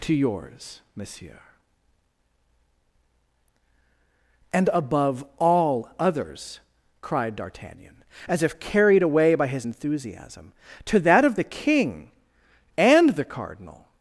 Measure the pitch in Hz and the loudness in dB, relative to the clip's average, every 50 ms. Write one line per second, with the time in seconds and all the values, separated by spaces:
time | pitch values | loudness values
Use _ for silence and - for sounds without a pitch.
0 | - - 160 143 139 123 101 90 - - - - - - - - _ _ _ - | 0 0 0 0 0 -2 -2 -6 -12 -16 -20 -20 -20 -20 -20 -20 _ _ _ -16
1 | 101 - - - 90 76 57 - - _ _ _ _ _ _ _ _ _ _ _ | -14 -14 -16 -18 -20 -20 -20 -20 -20 _ _ _ _ _ _ _ _ _ _ _
2 | _ _ _ _ _ _ _ _ _ _ _ _ _ _ _ _ _ _ _ _ | _ _ _ _ _ _ _ _ _ _ _ _ _ _ _ _ _ _ _ _
3 | _ _ _ _ _ _ _ _ _ _ _ _ _ _ _ _ _ _ _ _ | _ _ _ _ _ _ _ _ _ _ _ _ _ _ _ _ _ _ _ _
4 | _ _ _ _ _ _ _ _ _ _ - 185 190 202 - 175 147 120 151 147 | _ _ _ _ _ _ _ _ _ _ -2 0 0 2 0 -2 -2 0 0 0
5 | 143 139 131 123 143 - _ _ 165 170 175 175 165 151 135 117 113 - - - | 0 0 -2 -4 -10 -16 _ _ 2 2 2 2 2 0 -2 -2 -4 -10 -8 -2
6 | 160 185 165 139 95 78 69 - - - - - _ _ _ _ _ _ _ _ | -2 -2 -2 -2 -8 -8 -12 -16 -16 -18 -18 -20 _ _ _ _ _ _ _ _
7 | - - 160 139 117 113 107 107 95 95 - - - 82 80 - - - - _ | -10 -6 -4 -4 -4 -4 -6 -8 -12 -12 -14 -16 -20 -20 -20 -20 -20 -20 -20 _
8 | _ _ _ - - - 175 156 160 147 - - - - - 208 208 208 196 190 | _ _ _ -18 -6 -4 -2 0 0 -2 -2 -6 -12 -2 2 4 6 6 6 4
9 | 180 160 143 156 156 165 165 151 147 127 135 135 117 117 113 _ - 147 151 147 | 4 4 2 4 4 4 4 2 0 -2 -4 -6 -6 -8 -10 _ -6 -6 -6 -6
10 | 127 110 90 - 69 - - - 80 - _ _ _ - - - - - - 208 | -8 -12 -14 -16 -18 -20 -20 -20 -20 -20 _ _ _ -20 -20 -16 -6 0 0 2
11 | 156 170 175 233 277 285 214 - 165 - - - - 294 302 285 214 135 87 76 | 4 6 6 6 6 4 0 0 -6 -6 -8 -4 -2 0 2 2 0 -2 -4 -10
12 | 76 - _ _ _ _ _ _ _ _ _ _ _ _ _ - 175 240 294 330 | -16 -20 _ _ _ _ _ _ _ _ _ _ _ _ _ 2 4 6 6 6
13 | 349 294 185 147 135 - - 135 104 82 - 107 92 80 78 - _ _ _ _ | 6 4 2 0 -6 -6 -8 -10 -10 -10 -12 -16 -18 -20 -20 -20 _ _ _ _